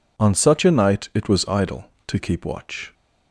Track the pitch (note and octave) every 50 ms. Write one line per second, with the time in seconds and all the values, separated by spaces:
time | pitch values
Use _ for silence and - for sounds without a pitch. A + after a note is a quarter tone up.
0 | _ _ _ - A2 G#2 F#2+ - - D3+ D#3 - - F#3 E3+ B2 G2 G2+ G2+ G2
1 | - - _ A2 - - G2+ F2 - - F#2+ G2+ F#2+ - C2 B1+ - _ _ _
2 | _ - - G2 - - F2 - - E2 - - - - - - - - _ _
3 | _ _ _ _ _ _